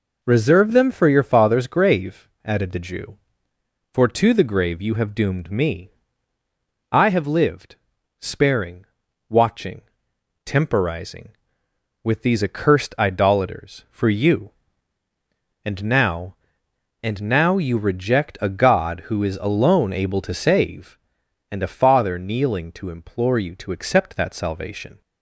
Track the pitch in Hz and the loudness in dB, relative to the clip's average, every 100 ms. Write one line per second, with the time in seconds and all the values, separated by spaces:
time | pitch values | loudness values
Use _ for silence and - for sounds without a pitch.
0 | _ _ - 120 110 175 214 240 262 - | _ _ 2 2 6 4 6 4 2 2
1 | 160 139 131 120 110 120 123 175 196 107 | 4 4 4 4 4 2 0 0 2 2
2 | 92 - _ _ 113 104 95 92 90 87 | -2 -14 _ _ -4 -2 -2 -6 -8 -10
3 | - 101 _ _ _ _ _ _ _ - | -12 -18 _ _ _ _ _ _ _ 0
4 | 123 - 214 226 135 98 87 85 104 110 | 0 4 2 4 2 0 -2 -4 -4 -4
5 | 107 104 104 92 87 104 151 101 95 _ | -4 -2 -2 -2 -6 -4 -4 -4 -14 _
6 | _ _ _ _ _ _ _ _ _ 127 | _ _ _ _ _ _ _ _ _ 2
7 | 208 180 143 160 127 87 - - _ _ | 2 0 -2 0 0 -2 -20 -20 _ _
8 | _ _ - - 139 127 87 90 _ _ | _ _ -14 0 0 0 -4 -12 _ _
9 | _ _ _ 110 113 - 92 - _ _ | _ _ _ 2 2 0 -14 -14 _ _
10 | _ _ _ _ - 139 160 107 87 82 | _ _ _ _ -4 -2 0 0 0 -6
11 | - - - _ _ _ _ _ _ _ | -12 -16 -20 _ _ _ _ _ _ _
12 | 113 110 123 117 98 - - 147 - - | -4 -2 0 0 -2 0 2 2 2 -2
13 | 101 90 98 101 92 - - - _ _ | -2 2 2 2 0 -8 -16 -20 _ _
14 | 117 104 147 139 - _ _ _ _ _ | 0 2 0 0 -4 _ _ _ _ _
15 | _ _ _ _ _ _ 107 95 104 131 | _ _ _ _ _ _ -8 -6 0 2
16 | 113 85 92 _ _ _ _ _ _ _ | 2 -2 -10 _ _ _ _ _ _ _
17 | 113 98 104 131 165 190 139 120 101 92 | -8 -6 0 2 2 0 0 0 -2 -4
18 | 92 127 151 - 104 95 127 101 82 85 | 0 0 0 -6 -6 2 4 4 0 -8
19 | - 104 101 98 101 104 135 185 101 95 | -6 -4 -2 -4 -4 0 2 2 0 -2
20 | 95 95 - 90 - 185 85 90 - _ | -2 -4 -6 -4 0 0 0 -6 -20 _
21 | _ _ _ _ _ 101 95 - 131 135 | _ _ _ _ _ -6 -6 0 4 4
22 | 101 90 92 117 139 98 82 - 92 85 | 0 -6 -6 -4 -2 -4 -8 -12 -12 -12
23 | - - 120 123 90 90 - 87 - 185 | -12 -4 -2 0 -4 -10 -10 -8 -2 -2
24 | - - 87 - 85 80 82 - - 67 | -2 -6 -6 -4 -8 -6 -10 -12 -18 -20
25 | _ _ | _ _